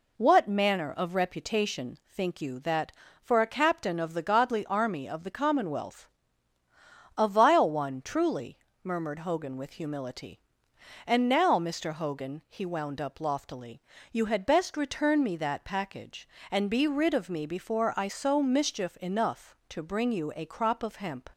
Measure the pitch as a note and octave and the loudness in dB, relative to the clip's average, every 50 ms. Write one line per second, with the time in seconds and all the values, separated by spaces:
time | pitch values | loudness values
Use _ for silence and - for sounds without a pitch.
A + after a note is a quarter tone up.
0 | _ _ _ - A3 C#4 F4+ F4+ - G#3 G3+ G3+ G3+ G#3 G3 F#3 D#3 - - - | _ _ _ 2 4 6 6 6 6 4 0 2 4 2 2 0 -2 -4 -4 -4
1 | F3+ E3+ F3+ F#3+ F3+ F#3 - E3 - - - G#3+ G#3 G3+ - - B2+ A#2+ C3 - | -4 -2 0 -2 -2 -2 -4 -10 -8 -2 0 0 0 0 -4 -6 -8 -10 -10 -14
2 | _ _ - - F#3+ F3+ E3+ - D#3 C3+ B2+ B2+ C#3 E3 D#3+ D#3+ D3+ - _ - | _ _ -6 -4 -4 -4 -4 -6 -8 -8 -8 -6 -2 -2 0 0 -2 -4 _ -20
3 | - - - _ _ - B3 A3+ A3+ A3+ - A#3+ D4 D#4+ E4+ - - G3+ E3+ E3+ | -20 -20 -20 _ _ 2 4 4 4 2 0 2 2 2 2 0 -2 -4 -2 -2
4 | E3 D#3+ E3 E3+ D#3+ - G#3 A3+ B3+ B3 B3 G#3+ - - F#3+ G#3 A3+ A3+ F#3 D3 | -4 -2 -4 -6 -2 2 4 4 4 2 0 -4 -2 -2 0 0 0 0 -2 -4
5 | C3+ G2+ C#3 D#3+ E3+ F#3+ - - C#4 D4+ D4+ C#4 A3 - C#3+ A#2+ G#2+ F#2 - - | -6 -8 -8 -8 -8 -12 -6 -2 0 0 0 0 0 -2 -4 -6 -6 -8 -12 -18
6 | - _ _ _ _ _ _ _ _ _ _ _ _ _ _ _ - - - - | -20 _ _ _ _ _ _ _ _ _ _ _ _ _ _ _ -20 -20 -20 -20
7 | - - _ - G#3+ G#3+ G3 G#3+ A3+ C#4+ E4 E4+ A#3+ D#3+ D3+ D3+ C#3+ C#3 C3 C3 | -20 -12 _ 0 0 2 6 6 8 8 8 6 6 4 2 -2 -2 -4 -6 -8
8 | - - - D#4 F4 E4 A3+ D3 A#2+ G#2+ - _ _ _ _ _ _ F#3 F3+ E3+ | -10 -4 -2 0 0 0 0 -4 -6 -10 -14 _ _ _ _ _ _ -6 -4 -4
9 | E3 D3+ D3 D#3 D#3+ F#3 E3+ D#3+ D#3 C3+ C3 C3 C3+ - - - E3+ D3 D3 C#3+ | -4 -6 -8 -8 -4 -4 -4 -4 -4 -8 -8 -8 -10 -10 -10 -8 -8 -6 -6 -6
10 | C3 B2 - - - G2 E2+ _ _ _ _ _ _ _ _ _ - - - - | -6 -8 -10 -12 -14 -16 -16 _ _ _ _ _ _ _ _ _ -20 -20 -20 -16
11 | - - A#3 B3 B3 B3 C4 D4+ F#4 F4+ B3+ F3+ E3+ E3 E3 - - E3+ D3+ D3+ | -2 0 2 2 4 4 4 4 6 4 4 4 2 -2 -6 -4 -6 -8 -6 -4
12 | E3+ D3 C#3 C3+ C3+ C3+ C#3 D#3+ _ _ - - G3 F3 F3 D#3+ D3+ C#3+ C#3+ C3 | -4 -4 -4 -4 -6 -8 -8 -12 _ _ -10 -8 -6 -4 -4 -4 -4 -6 -6 -6
13 | D3 C3+ _ - D#3+ D3+ C#3+ C#3+ - - C#3+ B2+ A#2+ A#2+ A#2+ - _ _ - - | -6 -8 _ -4 -2 -2 -2 -2 -4 -10 -14 -12 -12 -14 -16 -18 _ _ -20 -20
14 | - _ - A3+ A3 G#3 A3+ G3+ F#3+ - D4 F4 F#4 - - D4+ C#4+ C4+ - - | -20 _ -2 0 0 2 0 0 4 4 4 4 4 0 -4 -4 -4 -4 -2 0
15 | D4+ D4 D4+ D4+ C#4 A3 F3 D#3 D#3 C#3+ C#3+ - _ - G3+ F#3+ G3 - - B2 | 2 4 4 4 2 2 0 -2 -2 -2 -2 -4 _ -4 -4 -4 -4 -4 -10 -14
16 | A2 A2 - - - _ - - - - F3+ G3+ G3+ G3+ A3 B3 D4 D#4 C#4 C#4+ | -14 -14 -16 -20 -20 _ -20 -20 -10 -2 -2 0 0 2 2 2 2 2 2 2
17 | D#4 E4 - G#3+ F3+ - F3+ D#3 D3+ D3+ E3+ F#3 - - A3+ A3 A3+ A3 - - | 2 2 2 0 -2 -2 -6 -6 -4 -4 -6 -8 -6 -4 -2 0 0 0 0 -2
18 | G3 G3 - - - C#4 C#4 D4 C#4+ B3+ B3 C#4 D4 - - - F#3+ F3 - - | -4 -4 -6 -2 0 2 2 4 4 4 4 2 2 0 -2 -4 -4 -4 -6 -8
19 | - F3+ F#3+ A3 A3+ F3 A#2+ - - - - _ _ _ - F3+ D#3 E3 G3 G#3+ | -6 -4 0 0 0 0 -2 -4 -14 -20 -20 _ _ _ -10 -10 -8 -4 -2 -2
20 | A#3+ B3 A#3 F3+ D3+ D3+ - - D#3+ - - - A#3 A3 A#3+ - - G#3+ - - | 0 0 0 0 -2 -4 -6 -8 -10 -10 -4 -2 0 0 0 -2 -4 -8 -8 -8
21 | G3+ F3+ C#3 B2 _ - - | -8 -8 -8 -8 _ -16 -20